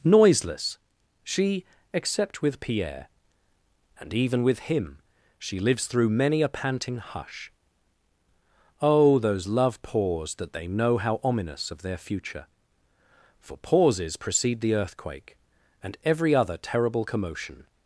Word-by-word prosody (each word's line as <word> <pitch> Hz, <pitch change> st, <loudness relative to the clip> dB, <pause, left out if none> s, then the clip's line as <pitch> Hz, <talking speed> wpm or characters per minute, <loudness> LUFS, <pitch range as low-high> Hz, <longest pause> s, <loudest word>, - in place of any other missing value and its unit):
Noiseless, 200 Hz, +1 st, +6 dB, 0.5 s
she, 190 Hz, -1 st, -1 dB, 0.3 s
except 200 Hz, +3 st, -2 dB
with 145 Hz, -3 st, -1 dB
Pierre; 85 Hz, -, -5 dB, 0.9 s
and -, -, -14 dB
even 125 Hz, +1 st, +1 dB
with 125 Hz, -2 st, +3 dB
him 95 Hz, -, -4 dB, 0.4 s
she 95 Hz, -, -7 dB
lives 120 Hz, +4 st, +1 dB
through 120 Hz, -2 st, +2 dB
many 140 Hz, +8 st, +2 dB
a 150 Hz, -, +3 dB
panting 130 Hz, -2 st, -4 dB
hush. 115 Hz, -, -12 dB, 1.3 s
Oh, 145 Hz, -2 st, +7 dB
those 100 Hz, -5 st, -1 dB
love 125 Hz, +3 st, +1 dB
pause 90 Hz, -7 st, -2 dB
that -, -, -10 dB
they 85 Hz, +1 st, -8 dB
know 115 Hz, +6 st, +1 dB
how 110 Hz, 0 st, -2 dB
ominous 110 Hz, -, -3 dB
of -, -, -13 dB
their 95 Hz, -1 st, -6 dB
future; 100 Hz, 0 st, -9 dB, 0.9 s
for -, -, -17 dB
pauses 85 Hz, -4 st, +3 dB
precede 120 Hz, -2 st, 0 dB
the 110 Hz, -1 st, +1 dB
earthquake, 100 Hz, -4 st, -7 dB, 0.4 s
and -, -, -11 dB
every 160 Hz, -1 st, +3 dB
other 105 Hz, -11 st, +2 dB
terrible 120 Hz, +3 st, -1 dB
commotion! 100 Hz, -8 st, -7 dB
120 Hz, 130 wpm, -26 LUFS, 100-140 Hz, 1.3 s, Oh